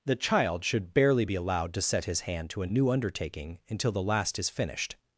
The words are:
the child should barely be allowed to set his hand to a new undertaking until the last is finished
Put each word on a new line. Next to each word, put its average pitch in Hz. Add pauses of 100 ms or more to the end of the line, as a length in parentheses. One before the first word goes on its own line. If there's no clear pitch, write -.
the 131
child 101
should 92
barely 135
be 101
allowed 87
to 98
set 90
his 87
hand 82
to 101
a 90
new 123
undertaking 85 (100)
until 113
the 98
last 101
is 95
finished - (220)